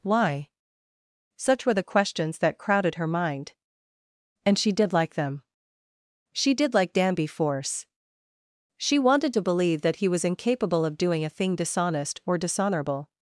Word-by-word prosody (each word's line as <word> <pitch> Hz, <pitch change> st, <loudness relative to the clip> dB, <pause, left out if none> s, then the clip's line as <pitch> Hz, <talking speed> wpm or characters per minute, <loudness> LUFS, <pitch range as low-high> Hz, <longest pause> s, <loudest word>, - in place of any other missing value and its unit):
Why? 195 Hz, -9 st, +1 dB, 0.9 s
Such 265 Hz, -1 st, +1 dB
were 245 Hz, -, +4 dB
the 195 Hz, -3 st, 0 dB
questions 175 Hz, -5 st, 0 dB
that 165 Hz, -3 st, +1 dB
crowded 200 Hz, -6 st, +1 dB
her 165 Hz, -1 st, -3 dB
mind. 160 Hz, -4 st, -3 dB, 0.9 s
And 200 Hz, 0 st, +5 dB
she 215 Hz, -, +3 dB
did 205 Hz, -1 st, +1 dB
like 165 Hz, -2 st, +1 dB
them. 145 Hz, -3 st, -4 dB, 0.9 s
She 275 Hz, -, +3 dB
did 290 Hz, 0 st, 0 dB
like 185 Hz, -4 st, +3 dB
Danby 185 Hz, -4 st, +1 dB
Force. 145 Hz, -3 st, -3 dB, 0.9 s
She 290 Hz, -, +2 dB
wanted 280 Hz, +1 st, +3 dB
to 215 Hz, -, +2 dB
believe 175 Hz, -4 st, +1 dB
that 165 Hz, 0 st, +1 dB
he 195 Hz, +1 st, +1 dB
was 180 Hz, -2 st, 0 dB
incapable 180 Hz, -2 st, 0 dB
of 155 Hz, -1 st, -4 dB
doing 170 Hz, -3 st, 0 dB
a -, -, -4 dB
thing 185 Hz, +4 st, -2 dB
dishonest 170 Hz, -3 st, -2 dB
or 180 Hz, 0 st, +1 dB
dishonorable. 165 Hz, -6 st, -2 dB
175 Hz, 155 wpm, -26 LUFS, 160-200 Hz, 0.9 s, And